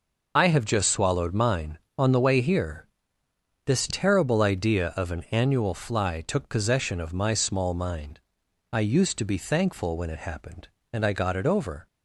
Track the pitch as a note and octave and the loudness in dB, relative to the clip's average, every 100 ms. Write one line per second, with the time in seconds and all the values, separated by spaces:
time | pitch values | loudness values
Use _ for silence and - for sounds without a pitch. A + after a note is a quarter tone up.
0 | _ _ _ D3 F3 D3+ A2 A2 - - | _ _ _ 2 4 4 2 0 2 2
1 | F#2+ F2+ E2+ G2 A#2+ F2+ D#2 D#2 _ - | 2 2 0 2 2 0 -4 -12 _ 0
2 | C3 B2+ C3 C3+ B2 F#3 D#2+ D2+ - _ | 2 4 4 2 2 0 -2 -8 -18 _
3 | _ _ _ _ _ _ - B2+ - - | _ _ _ _ _ _ -2 0 -2 0
4 | F#3 G3 C#3 A2+ G#2 G2 A2 G#2 E2+ - | 2 4 4 4 4 2 2 2 0 -2
5 | F2 F2 - A2 C3 C3+ G#2 F2 - A2+ | -4 -4 -2 0 2 2 0 -4 -4 -2
6 | G2 D#2+ - C#3+ - A#2 G#2 C3+ - F2 | -2 -4 -4 -6 -2 -2 0 0 0 -4
7 | D#2+ F2 G#2+ G#2+ - F#2+ F2+ F2 F2+ E2+ | -4 -2 0 0 0 0 0 -2 -4 -6
8 | D2 D2+ _ _ _ _ _ A#2 G#2+ C#3+ | -10 -16 _ _ _ _ _ -2 2 2
9 | F#3+ - G#2 F#2+ - D#3 F#3+ - F2 E2 | 2 -2 -4 -4 -2 0 0 -2 -4 -4
10 | E2+ D#2 - D2 - E2 - _ _ A2 | -6 -6 -8 -10 -12 -18 -20 _ _ -2
11 | G#2 G2 F#2 F2+ A#2+ G3+ G#2+ D2+ - _ | -2 0 -2 0 0 0 -2 -10 -14 _